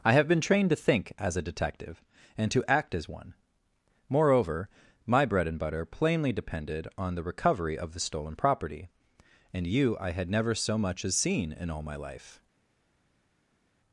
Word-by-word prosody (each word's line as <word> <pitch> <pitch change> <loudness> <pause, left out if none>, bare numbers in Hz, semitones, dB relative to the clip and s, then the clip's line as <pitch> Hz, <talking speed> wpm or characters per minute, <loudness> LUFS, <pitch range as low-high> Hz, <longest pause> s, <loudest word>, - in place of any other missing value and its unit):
I 115 - +6
have 150 +1 +7
been 175 -1 +4
trained 195 +1 +4
to - - +6
think - - +1
as - - -2
a - - -1
detective - - -6 0.4
and 110 -1 -1
to - - +2
act - - +3
as - - -6
one. - - -14 0.7
Moreover, 135 -4 +3 0.4
my 125 +5 +5
bread 95 -8 +1
and 80 0 -5
butter 80 +1 -4
plainly 155 - +1
depended 80 -6 -6
on 90 -2 -4
the 85 - -5
recovery 80 0 0
of 85 -2 -8
the 90 - -11
stolen 80 -1 -4
property, 90 - -1 0.7
and 90 -1 -4
you 120 +3 +2
I 90 -2 -4
had 90 0 -5
never 110 +2 +1
so 110 -1 0
much 95 -4 -2
as 95 -1 +1
seen 95 - +1
in 85 +2 -8
all 75 -1 -7
my 75 -1 -9
life. 70 -1 -13
95 Hz, 175 wpm, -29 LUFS, 80-130 Hz, 0.7 s, have